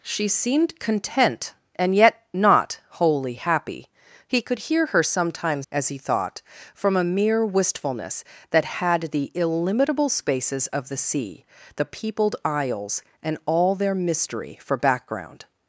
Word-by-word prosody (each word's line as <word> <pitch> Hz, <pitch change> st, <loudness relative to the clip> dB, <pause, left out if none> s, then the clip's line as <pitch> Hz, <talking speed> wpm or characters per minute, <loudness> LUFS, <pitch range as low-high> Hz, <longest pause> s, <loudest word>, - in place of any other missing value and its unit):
She 210 Hz, -, -2 dB
seemed 295 Hz, +11 st, +1 dB
content, 220 Hz, +3 st, +1 dB, 0.2 s
and 180 Hz, +1 st, +1 dB
yet 225 Hz, +2 st, +7 dB
not 200 Hz, +3 st, +5 dB
wholly 140 Hz, -7 st, +1 dB
happy: 160 Hz, +4 st, -2 dB, 0.4 s
he 250 Hz, -2 st, +2 dB
could 245 Hz, +1 st, -3 dB
hear 320 Hz, 0 st, +1 dB
her 165 Hz, -, +4 dB
sometimes 165 Hz, -4 st, -1 dB
as 145 Hz, -2 st, -1 dB
he 140 Hz, -, -7 dB
thought, 135 Hz, -, -3 dB, 0.3 s
from 200 Hz, -1 st, +1 dB
a 180 Hz, -, +3 dB
mere 215 Hz, +5 st, +2 dB
wistfulness 185 Hz, -, -2 dB, 0.3 s
that 160 Hz, -1 st, +5 dB
had 170 Hz, -3 st, -1 dB
the 145 Hz, -2 st, -2 dB
illimitable 195 Hz, -, +1 dB
spaces 135 Hz, -, -1 dB
of 140 Hz, -2 st, -5 dB
the 135 Hz, -, -7 dB
sea, 130 Hz, -5 st, -3 dB, 0.3 s
the 145 Hz, -, 0 dB
peopled 210 Hz, +8 st, -2 dB
isles 125 Hz, -9 st, -2 dB, 0.2 s
and 155 Hz, 0 st, -3 dB
all 175 Hz, +5 st, +3 dB
their 195 Hz, 0 st, 0 dB
mystery 175 Hz, -4 st, -3 dB
for -, -, -2 dB
background. -, -, -2 dB
175 Hz, 140 wpm, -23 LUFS, 145-210 Hz, 0.4 s, yet